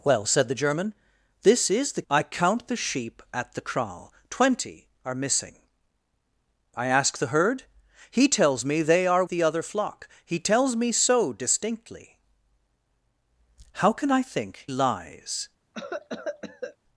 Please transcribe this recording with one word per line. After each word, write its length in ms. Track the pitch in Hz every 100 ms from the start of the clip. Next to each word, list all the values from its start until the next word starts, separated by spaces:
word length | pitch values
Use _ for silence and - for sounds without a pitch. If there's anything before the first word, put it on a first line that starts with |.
"Well," 220 | 147 117
said 220 | 107 147 120
the 80 |
German, 400 | 123 143 147 208 - _ _ _ _
"this 260 | 185 240 -
is 220 | 208 277
the 100 | - -
I 140 | 143
count 420 | - - 175 233 -
the 100 | 240
sheep 460 | - 139 113 - -
at 200 | 123 120
the 80 | -
kraal 520 | - 139 110 85 95 _ _
twenty 580 | - 262 254 - 80 _ _
are 100 | 131
missing. 460 | 127 135 - 92 _ _ _ _ _ _ _ _ _ _ _ _
I 140 | - 127
ask 300 | 131 139 -
the 100 | 135
herd; 380 | 151 190 262 - _ _ _ -
he 160 | - 277
tells 380 | - 156 127
me 180 | 131 156
they 240 | 156 175 180
are 180 | 180 180
the 160 | 175
other 180 | 160 160
flock; 480 | 156 208 196 - - -
he 140 | _ 170
tells 360 | - 220 269
me 160 | 226 240
so 420 | 220 - 247 160
distinctly; 840 | 107 123 - 214 226 - 82 - _ _ _ _ _ _ _ _ _ _ _ _ _ _ _ -
how 200 | - 185
can 180 | 226 285
I 120 | 262
think 460 | 254 147 101 - -
lies? 800 | 131 135 98 78 - - - - _ _ - - 453 _ - - - - 906 - _ _